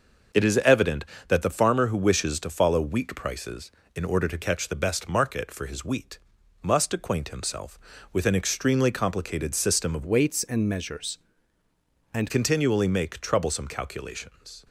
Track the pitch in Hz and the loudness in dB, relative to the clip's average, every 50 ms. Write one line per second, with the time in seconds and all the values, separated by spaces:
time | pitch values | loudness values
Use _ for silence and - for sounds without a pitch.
0 | _ _ _ _ _ _ - 104 104 110 104 120 - 131 135 110 95 85 76 71 | _ _ _ _ _ _ 2 4 4 4 2 4 6 6 6 6 6 2 0 -2
1 | - - - - - - 95 85 - 92 - - 113 113 123 127 123 107 110 101 | -6 -10 -18 -20 0 2 2 2 2 0 2 4 4 6 6 4 2 2 0 2
2 | 95 104 95 - - 78 73 - - 82 - - 92 85 85 82 78 73 82 120 | 4 4 4 4 0 -2 -4 -4 -6 -8 2 4 4 6 6 4 0 0 -2 -2
3 | 131 - - - - - 65 69 - 60 60 60 - - _ _ _ _ _ 82 | -4 -4 -10 -8 -8 -8 -8 -8 -10 -12 -12 -12 -14 -18 _ _ _ _ _ -6
4 | 87 82 87 95 85 82 - 82 - 101 87 - - - - 73 95 92 87 - | -4 0 0 0 0 0 -4 -4 -2 -2 -2 -2 -2 -6 -4 -2 -2 -2 -2 -4
5 | - - 85 113 139 - - 67 - - - - 69 71 73 - - 92 131 - | -6 -2 0 0 0 0 -4 -8 -8 -8 -10 -12 -10 -10 -10 -10 -6 -6 -6 -6
6 | - _ - - _ _ _ _ _ _ _ _ - 87 120 151 - - - 175 | -6 _ -20 -20 _ _ _ _ _ _ _ _ -2 0 2 2 2 -2 -4 -6
7 | - - - 80 73 - - 62 - - - 50 50 - - - - - - - | -2 -2 -2 -2 -2 -6 -10 -8 -10 -8 -8 -10 -12 -14 -18 -20 -20 -20 -20 -20
8 | - - - 95 87 107 95 95 - - - - - 131 131 131 131 127 113 - | -20 -4 -4 0 2 2 2 2 0 -2 -6 0 0 2 2 4 2 2 2 2
9 | 107 98 90 95 85 - 87 80 78 78 - - - 101 90 - - 87 82 78 | -2 0 0 -4 -6 -4 -4 -4 -4 -4 -4 0 0 2 0 0 0 -2 -4 -4
10 | 71 85 107 120 143 151 - - - - 127 113 107 104 101 92 85 - 73 71 | -2 2 2 2 2 2 0 -4 -4 -2 0 0 0 0 -2 -4 -6 -8 -10 -10
11 | - - - _ _ _ _ _ _ _ _ _ _ _ _ _ _ _ _ _ | -10 -12 -12 _ _ _ _ _ _ _ _ _ _ _ _ _ _ _ _ _
12 | _ _ - 113 110 - - 127 120 - 156 156 147 131 110 104 101 92 95 95 | _ _ -2 -2 -2 0 0 0 2 2 2 2 4 4 4 4 2 2 2 0
13 | 82 76 - - - - - 104 85 78 - - 71 67 - - 65 65 - 69 | 0 -2 -6 -12 -4 0 0 0 2 0 -4 -4 -8 -8 -8 -8 -10 -8 -10 -12
14 | 67 64 - - - - _ _ _ - - - _ _ | -12 -12 -12 -12 -14 -16 _ _ _ -20 -20 -20 _ _